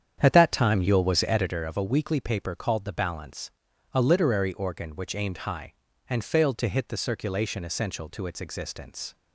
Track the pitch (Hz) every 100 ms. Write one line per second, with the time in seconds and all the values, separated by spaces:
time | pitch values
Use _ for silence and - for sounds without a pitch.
0 | _ - 139 170 170 - 117 104 90 98
1 | 90 87 - 104 90 87 80 85 98 139
2 | - 147 - 107 - 85 - 110 104 87
3 | 92 80 71 - - _ _ _ _ 131
4 | 123 175 151 104 95 90 95 87 82 80
5 | 92 101 101 90 - 85 71 _ _ _
6 | _ 120 - 160 151 123 104 110 - 110
7 | - 117 104 95 113 98 85 - 104 -
8 | 80 - 92 - 85 - 82 - 69 -
9 | - _ _